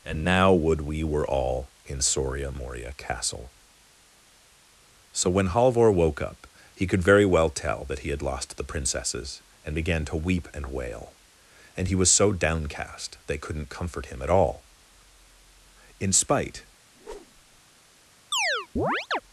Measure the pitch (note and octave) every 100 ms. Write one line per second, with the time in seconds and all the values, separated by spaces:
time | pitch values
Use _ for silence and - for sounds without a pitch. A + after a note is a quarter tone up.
0 | D2+ D#2 E2 F#2 F#2+ F#2 D#2+ D#2 D2+ D#2
1 | D#2+ D2+ - C2+ B1+ B1+ C2+ _ - C#2
2 | - D2 C2+ C2+ C2+ C2+ B1+ A#1+ A#1 -
3 | - A#1 - G1+ - _ _ _ _ _
4 | _ _ _ _ _ _ _ _ _ _
5 | _ - F#2 F#2 F#2 G2+ B2+ A#2 A2+ F#2
6 | D#2+ - G1+ - - - - - F2+ G2+
7 | F2 G2+ G2+ E2+ D#2+ - C#2 G#1+ D2 C2+
8 | D2 C#2+ C#2 C2 - - - D#2 C#2+ C2
9 | - - - - - _ D#2+ D#2 E2 E2
10 | D2 E2 E2 F2+ - D2 C#2 C2+ A#1+ A1+
11 | - - _ _ _ - - - F#2 F#2+
12 | F2+ - G#2 F#2 D#2+ D#2+ D2 - - -
13 | - - - C#2+ - D2+ C#2+ - F2 -
14 | C#2 B1+ C2+ F#2+ D#2+ - _ _ _ _
15 | _ _ _ _ _ _ _ _ - -
16 | G2 F#2 - C#3 - - - _ _ _
17 | G#4+ - - - _ _ _ _ _ _
18 | _ _ _ A#5 F#5 C5 F4 - B4 -
19 | G#5 A#4 -